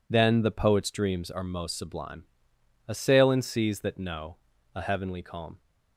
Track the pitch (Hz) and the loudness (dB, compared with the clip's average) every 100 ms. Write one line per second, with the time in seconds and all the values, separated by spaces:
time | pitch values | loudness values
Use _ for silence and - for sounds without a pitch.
0 | _ 113 113 117 107 - 107 101 - - | _ 4 6 4 2 2 4 4 0 -2
1 | 98 92 85 92 92 87 85 - 82 82 | -2 -2 -6 -8 -6 -6 -8 -8 -10 -10
2 | 71 78 - _ _ _ _ _ - 110 | -12 -14 -18 _ _ _ _ _ -12 -6
3 | - 135 131 131 123 117 110 101 101 - | 4 6 6 4 -2 0 0 0 -6 -6
4 | 92 80 78 80 _ _ _ 95 87 98 | -8 -8 -10 -16 _ _ _ -10 -4 -4
5 | 95 90 - 85 82 90 _ _ _ | -4 -8 -10 -12 -14 -16 _ _ _